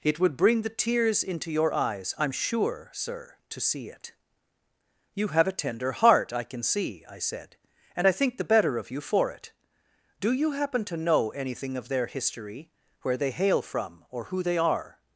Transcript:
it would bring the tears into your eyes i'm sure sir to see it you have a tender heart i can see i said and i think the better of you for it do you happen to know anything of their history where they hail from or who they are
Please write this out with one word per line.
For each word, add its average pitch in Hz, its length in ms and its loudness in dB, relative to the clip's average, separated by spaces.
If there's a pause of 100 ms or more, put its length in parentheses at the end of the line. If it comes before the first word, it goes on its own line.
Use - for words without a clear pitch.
it 151 160 0
would 170 160 2
bring 220 280 4
the 220 60 -4
tears 226 540 0
into 170 280 -6
your 156 220 2
eyes 113 440 -2
i'm 147 140 0
sure 127 600 -2
sir - 440 -8 (140)
to - 100 -10
see 123 300 -4
it - 240 -16 (1000)
you 202 120 -2
have 160 200 4
a 185 100 -4
tender 123 340 -2
heart 156 420 6
i 120 100 -2
can 120 200 -8
see 135 440 -2
i 101 120 -14
said - 360 -8 (400)
and 180 120 2
i 190 80 6
think 269 240 0
the 175 160 0
better 165 260 4
of 110 140 -6
you 143 80 -4
for 156 300 2
it - 200 -16 (720)
do 214 100 2
you 285 220 2
happen 277 320 -2
to 170 120 -4
know 160 340 4
anything 131 460 -4
of 113 120 -6
their 127 180 0
history 117 640 -8 (320)
where 127 160 0
they 135 140 0
hail 170 320 2
from 92 480 -6
or 120 140 -6
who 185 180 -2
they 175 160 0
are 113 400 0 (160)